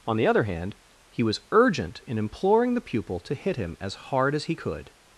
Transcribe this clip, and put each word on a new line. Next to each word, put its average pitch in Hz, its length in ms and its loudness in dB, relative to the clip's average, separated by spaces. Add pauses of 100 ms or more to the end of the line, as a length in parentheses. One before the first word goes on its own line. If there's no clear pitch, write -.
On 110 100 2
the 120 100 4
other 214 160 4
hand, 92 320 -4 (340)
he - 140 -2
was 110 180 0 (100)
urgent 190 560 4
in 120 100 -2
imploring 214 560 2
the 240 80 0
pupil 95 380 -4
to - 160 -6
hit - 220 -4
him 85 220 -4
as 95 160 -6
hard 135 380 0
as 147 120 -2
he - 100 -2
could. - 380 -6 (260)